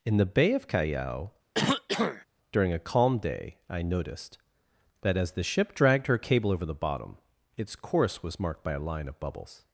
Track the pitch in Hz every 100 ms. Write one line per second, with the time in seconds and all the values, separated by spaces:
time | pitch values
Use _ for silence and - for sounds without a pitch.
0 | - 104 95 - 175 269 - 92 78 69
1 | 65 62 90 _ _ - - 269 - -
2 | 190 113 - _ _ 110 95 82 - 123
3 | 127 123 85 53 - - - 87 85 90
4 | 78 - - - _ _ _ _ _ _
5 | 101 92 90 - 110 - 208 - 139 135
6 | 131 120 - 123 104 90 85 73 78 67
7 | 50 50 _ _ _ - 104 - - 175
8 | 113 - 85 - 90 73 85 71 78 80
9 | 69 - 73 - - - _